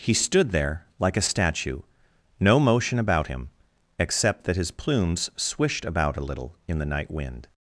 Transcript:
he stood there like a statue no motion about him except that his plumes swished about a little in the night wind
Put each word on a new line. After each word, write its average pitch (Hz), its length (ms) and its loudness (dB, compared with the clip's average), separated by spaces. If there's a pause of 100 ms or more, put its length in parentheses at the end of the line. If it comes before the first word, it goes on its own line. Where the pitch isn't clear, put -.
he 117 120 2
stood 180 340 2
there 76 320 0 (160)
like 92 180 0
a 104 60 2
statue 80 600 -2 (580)
no 104 200 6
motion 123 380 2
about 95 300 2
him 65 240 -8 (500)
except - 460 0
that 92 100 0
his 90 160 -2
plumes 92 640 0
swished - 500 -4
about 78 320 0
a 73 60 -4
little 67 320 -8 (140)
in 82 100 0
the 73 60 0
night 73 260 -4
wind 65 380 -8 (180)